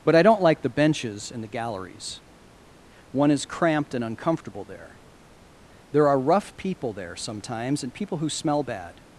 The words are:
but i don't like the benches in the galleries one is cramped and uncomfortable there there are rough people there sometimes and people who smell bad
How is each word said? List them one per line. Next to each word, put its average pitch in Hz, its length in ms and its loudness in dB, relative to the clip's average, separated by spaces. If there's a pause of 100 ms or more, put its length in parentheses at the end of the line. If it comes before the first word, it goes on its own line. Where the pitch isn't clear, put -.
but 160 120 4
i 165 80 8
don't 208 180 6
like 160 200 4
the 135 80 -2
benches 127 640 0
in 120 100 -8
the 110 60 -10
galleries 101 720 -10 (920)
one 147 200 4
is 139 140 0
cramped 151 480 0
and 120 100 -4
uncomfortable 107 600 -4
there 85 360 -18 (920)
there 147 160 6
are 139 120 4
rough 165 360 2
people 139 380 -6
there 90 240 -10
sometimes 120 640 -6
and 123 100 -8
people 190 260 -6
who 156 100 -2
smell 147 340 0
bad 95 380 -10 (160)